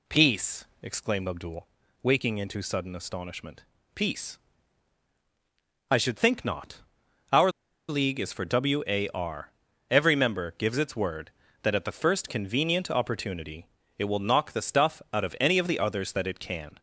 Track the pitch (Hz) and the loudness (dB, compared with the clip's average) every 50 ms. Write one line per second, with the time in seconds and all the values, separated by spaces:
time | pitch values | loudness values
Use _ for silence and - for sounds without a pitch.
0 | _ _ - 147 156 143 107 92 - - - - - _ _ _ - 104 - - | _ _ 6 6 6 6 6 2 -4 -8 -10 -12 -16 _ _ _ -10 -8 -8 -6
1 | _ 120 107 98 95 92 90 85 - 85 82 82 - _ _ _ _ _ _ _ | _ 0 0 0 0 -4 -4 -4 -8 -8 -8 -10 -14 _ _ _ _ _ _ _
2 | - 127 139 131 - 120 110 104 101 98 - 104 95 - - 95 87 92 90 87 | 2 2 2 2 2 -2 -2 -2 -6 -4 -4 -6 -4 -2 -4 -4 -4 -4 -10 -10
3 | - - - 92 90 90 - - - 80 73 - - _ _ _ _ _ _ - | -8 -8 -8 -6 -6 -8 -10 -12 -14 -14 -16 -16 -20 _ _ _ _ _ _ -4
4 | 208 190 - - - - - _ _ _ _ _ _ _ _ _ _ _ _ _ | -2 -2 -2 -6 -10 -14 -14 _ _ _ _ _ _ _ _ _ _ _ _ _
5 | _ _ _ _ _ _ _ _ _ _ _ _ _ _ _ _ _ _ 135 117 | _ _ _ _ _ _ _ _ _ _ _ _ _ _ _ _ _ _ 2 4
6 | - 131 110 - - 233 254 - - 117 82 71 - - - - - _ _ _ | 4 0 0 2 2 2 2 2 -2 -4 -4 -4 -8 -16 -20 -20 -20 _ _ _
7 | _ _ _ _ _ _ - 147 175 190 - _ _ _ _ _ _ - 151 143 | _ _ _ _ _ _ 4 4 4 4 0 _ _ _ _ _ _ -4 0 0
8 | 139 135 135 139 98 - - - 95 82 120 123 131 143 139 147 - - 101 101 | 0 0 0 -2 -4 -4 -4 -6 -2 0 0 0 2 2 0 0 0 0 0 0
9 | 101 - - 90 87 82 78 73 - - _ _ _ _ _ _ _ _ 123 143 | 0 -2 -2 -4 -4 -4 -6 -8 -12 -14 _ _ _ _ _ _ _ _ 4 4
10 | 151 165 151 139 131 120 104 90 87 85 - - 107 110 117 139 151 - - 113 | 6 6 4 4 2 0 0 -2 -4 -6 -4 -2 -2 0 0 0 -2 -2 -2 -2
11 | 104 90 80 78 78 - _ _ _ _ _ _ - 113 101 104 - - - - | -2 -2 -2 -6 -12 -14 _ _ _ _ _ _ 0 0 2 2 -2 -4 -6 0
12 | - 165 196 185 - - - 110 101 95 110 131 156 165 170 180 180 - 135 127 | 0 2 2 0 -4 -6 -6 -4 -4 0 0 0 0 2 0 -2 -2 0 -2 0
13 | 117 - 117 - - 107 92 85 78 76 78 80 - _ _ _ _ _ _ - | 0 0 -4 -4 -4 -6 -6 -6 -8 -10 -12 -14 -16 _ _ _ _ _ _ -4
14 | 104 101 104 101 98 104 123 143 151 - - 110 - - - 143 147 160 - - | -2 0 0 0 2 4 4 4 2 0 -6 -6 -6 2 4 4 4 4 0 -6
15 | - _ - 107 98 87 - - 135 156 185 185 175 180 160 - 98 107 98 101 | -12 _ -2 -2 -2 -2 -2 0 2 4 4 2 2 0 0 0 0 0 0 -2
16 | 95 - - 98 85 95 90 - - - 92 80 76 73 - - | -4 -2 -4 -2 -2 -2 -6 -6 -8 -8 -8 -8 -8 -12 -16 -20